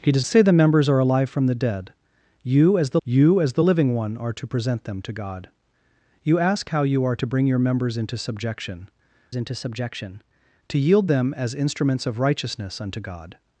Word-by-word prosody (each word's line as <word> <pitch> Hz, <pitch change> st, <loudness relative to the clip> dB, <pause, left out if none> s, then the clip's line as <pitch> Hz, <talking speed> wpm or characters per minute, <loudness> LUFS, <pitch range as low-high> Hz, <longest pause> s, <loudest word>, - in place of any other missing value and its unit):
He 145 Hz, -, +3 dB
does 135 Hz, -2 st, +1 dB
say 225 Hz, +7 st, +6 dB
the 195 Hz, -2 st, +5 dB
members 155 Hz, -3 st, +5 dB
are 135 Hz, -2 st, +4 dB
alive 130 Hz, 0 st, +2 dB
from 135 Hz, 0 st, -1 dB
the 125 Hz, -, +1 dB
dead. 115 Hz, -7 st, -4 dB, 0.5 s
You 150 Hz, +10 st, +4 dB
as 150 Hz, -6 st, 0 dB
the 165 Hz, -, +1 dB
you 145 Hz, +10 st, +5 dB
as 145 Hz, -6 st, 0 dB
the 160 Hz, -, +2 dB
living 160 Hz, -8 st, +3 dB
one 110 Hz, -1 st, -4 dB
are 120 Hz, 0 st, -5 dB
to 135 Hz, -, -10 dB
present 125 Hz, -2 st, -4 dB
them 100 Hz, -3 st, -9 dB
to 115 Hz, -, -9 dB
God. 95 Hz, -4 st, -11 dB, 0.7 s
You 160 Hz, +3 st, +2 dB
ask 185 Hz, +4 st, -1 dB
how 150 Hz, -2 st, 0 dB
you 135 Hz, -2 st, +1 dB
are 125 Hz, -1 st, -1 dB
to 135 Hz, -, -4 dB
bring 130 Hz, +2 st, 0 dB
your 130 Hz, -1 st, +1 dB
members 125 Hz, -2 st, 0 dB
into 115 Hz, +1 st, -5 dB
subjection 110 Hz, -5 st, -8 dB, 0.5 s
into 125 Hz, +1 st, -6 dB
subjection, 115 Hz, -5 st, -9 dB, 0.5 s
to 145 Hz, -, -1 dB
yield 185 Hz, +6 st, +3 dB
them 135 Hz, -2 st, +1 dB
as 125 Hz, -1 st, -5 dB
instruments 140 Hz, -2 st, -2 dB
of 125 Hz, -2 st, -5 dB
righteousness 130 Hz, -, -3 dB
unto 105 Hz, 0 st, -8 dB
God. 85 Hz, -5 st, -14 dB
130 Hz, 205 wpm, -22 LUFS, 115-145 Hz, 0.7 s, say